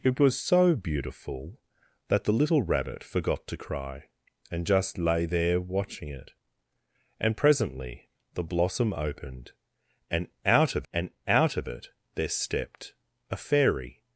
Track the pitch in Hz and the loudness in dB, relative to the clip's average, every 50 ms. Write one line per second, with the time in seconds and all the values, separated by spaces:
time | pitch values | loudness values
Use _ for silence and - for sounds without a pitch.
0 | - 131 131 - 143 135 - - - - 180 180 180 180 165 117 - 82 76 71 | 2 0 4 4 4 4 4 0 0 2 4 6 6 4 4 2 0 -2 -2 -2
1 | 64 65 - - - - 69 65 69 87 104 _ _ _ _ _ _ _ _ _ | -2 -4 -10 -10 -10 -8 -8 -8 -8 -12 -14 _ _ _ _ _ _ _ _ _
2 | _ _ 107 101 _ - 107 113 151 151 165 147 101 82 78 69 65 67 58 - | _ _ 0 2 _ 0 2 2 2 2 2 0 2 2 0 -2 -2 -4 -8 -10
3 | - - - 92 82 87 78 - _ - 82 76 - - - 71 67 67 67 67 | -12 -4 -4 -2 0 0 -2 -2 _ -10 -10 -10 -6 -8 -6 -6 -6 -8 -10 -12
4 | - _ _ _ _ _ _ _ _ - 87 87 87 85 98 95 92 - - - | -14 _ _ _ _ _ _ _ _ -6 -6 -4 0 2 2 2 2 -2 -4 -2
5 | 85 82 82 85 85 82 87 85 85 87 87 90 90 90 92 98 98 - - - | 0 2 2 2 0 0 0 0 2 2 0 0 -2 -2 -4 -4 -4 -4 -8 -10
6 | 78 73 69 65 - - _ _ _ _ _ _ _ _ _ _ _ _ _ _ | -10 -10 -10 -10 -12 -18 _ _ _ _ _ _ _ _ _ _ _ _ _ _
7 | _ _ _ _ - 110 107 - - 147 147 - 113 73 65 65 65 64 58 - | _ _ _ _ -2 -2 0 4 4 4 4 4 2 -2 -2 -6 -8 -8 -10 -12
8 | _ _ _ _ _ _ _ - 85 82 87 85 87 92 - - 120 110 92 - | _ _ _ _ _ _ _ -6 -4 -2 2 2 2 2 2 0 0 0 0 0
9 | 76 76 71 - - 67 64 62 62 - _ _ _ _ _ _ _ _ _ _ | -2 -4 -4 -6 -10 -10 -10 -12 -14 -16 _ _ _ _ _ _ _ _ _ _
10 | _ _ 85 85 87 - _ _ _ 95 110 135 156 - - - 69 _ - 85 | _ _ -2 -2 -2 -4 _ _ _ 2 4 4 4 2 0 -4 -4 _ -4 -4
11 | 90 - _ _ _ - 104 127 160 156 - - 69 65 60 62 - - _ _ | -4 -4 _ _ _ 0 2 2 2 2 0 -4 -4 -4 -10 -10 -12 -18 _ _
12 | _ _ _ 80 80 80 - - - - - 69 64 - - _ - - _ _ | _ _ _ -4 -4 -2 -4 -6 -6 -4 -4 -4 -4 -6 -10 _ -18 -18 _ _
13 | _ _ _ _ _ _ - - - - 147 147 139 117 80 67 64 62 - _ | _ _ _ _ _ _ -10 -8 -4 0 2 4 4 2 2 0 -6 -10 -14 _
14 | _ _ _ | _ _ _